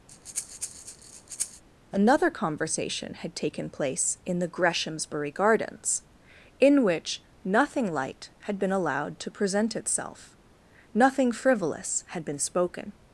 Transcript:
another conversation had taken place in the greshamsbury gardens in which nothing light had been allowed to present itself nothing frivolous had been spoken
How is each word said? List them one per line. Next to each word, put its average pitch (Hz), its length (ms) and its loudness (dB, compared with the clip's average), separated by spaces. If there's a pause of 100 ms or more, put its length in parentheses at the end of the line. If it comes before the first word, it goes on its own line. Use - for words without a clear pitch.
(1900)
another 254 380 4
conversation - 840 -4
had 170 200 -10
taken 156 360 -6
place - 560 -2
in 180 140 -2
the 175 80 -2
greshamsbury 156 880 -2
gardens - 720 0 (560)
in 277 240 8
which 170 400 0 (220)
nothing 220 480 0
light - 380 -4 (100)
had 202 180 -6
been 190 140 0
allowed 156 480 -2
to - 100 -8
present 208 460 0
itself - 600 -8 (580)
nothing 254 360 4
frivolous 214 760 0
had 160 180 -8
been 143 140 -6
spoken 180 560 -2 (180)